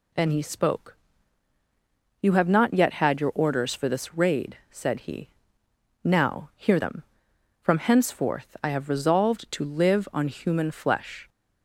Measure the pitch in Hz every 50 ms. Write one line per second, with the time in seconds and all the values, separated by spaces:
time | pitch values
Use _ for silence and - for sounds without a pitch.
0 | _ _ _ - 165 160 151 151 147 - - - 180 151 - - _ - _ _
1 | _ _ _ _ _ _ _ _ _ _ _ _ _ _ _ _ _ _ _ _
2 | _ _ _ _ - 196 180 190 175 175 196 214 240 - - 185 175 - - -
3 | 160 147 143 143 147 139 - - 156 151 131 127 123 123 - - - 131 127 135
4 | - - 165 165 175 185 156 120 - - - - _ _ _ - - 135 113 135
5 | - - 73 - - _ _ _ _ _ _ _ _ _ _ _ _ _ _ _
6 | _ 175 180 175 143 - - - 156 - _ _ - - 196 165 - - - 165
7 | - _ _ _ _ _ _ _ _ _ _ _ _ - 165 160 - - 233 254
8 | 240 - - - 139 113 65 - - _ _ - - 151 143 139 139 143 143 139
9 | 139 156 165 185 208 220 233 - - _ - - 151 147 147 156 170 185 196 208
10 | 196 - - 151 147 143 131 - - 180 165 165 156 156 - - - 143 107 -
11 | - - - - - _ _ _ _ _ _ _